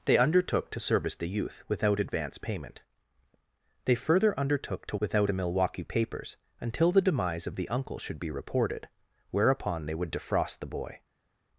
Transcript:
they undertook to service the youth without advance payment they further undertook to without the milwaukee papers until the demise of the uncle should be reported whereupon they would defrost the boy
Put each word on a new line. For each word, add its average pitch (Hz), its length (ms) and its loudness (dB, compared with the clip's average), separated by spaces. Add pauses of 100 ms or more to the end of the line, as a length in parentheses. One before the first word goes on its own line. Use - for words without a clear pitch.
they 127 120 6
undertook 143 540 2
to - 80 -6
service 87 360 0
the 85 140 -4
youth 98 380 -4
without 104 320 2
advance 82 380 -2
payment 82 440 -8 (1040)
they 127 100 4
further 190 440 2
undertook 139 480 -2
to - 120 -4
without 104 320 2
the 98 80 2
milwaukee 92 500 0
papers - 540 -4 (240)
until 160 320 2
the 190 80 6
demise 98 460 0
of 85 100 -6
the 90 120 -4
uncle 127 300 -4
should - 200 -8
be 80 120 -4
reported - 580 -2 (440)
whereupon 98 540 0
they 78 100 -2
would 82 160 -2
defrost 82 480 -2
the 73 80 -8
boy 69 320 -6 (600)